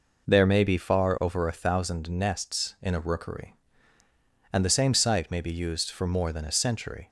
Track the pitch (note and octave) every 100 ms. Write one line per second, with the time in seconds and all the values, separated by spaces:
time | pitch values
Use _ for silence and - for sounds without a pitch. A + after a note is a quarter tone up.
0 | _ _ - G2+ F#2+ G2+ G2 F2+ - F#2+
1 | F#2+ - F2 F2+ E2 - F2+ F2+ F2 E2+
2 | E2 F2 G2+ F2 - - - - F#2+ E2+
3 | D#2+ E2+ - - - _ _ _ _ _
4 | _ _ _ _ _ F#2+ F#2 - C3+ B2+
5 | A#2 G#2 D#2+ F2 F2 E2+ E2+ D#2+ - -
6 | F2+ F2+ E2+ D#2+ D#2 - B2+ A2+ - -
7 | -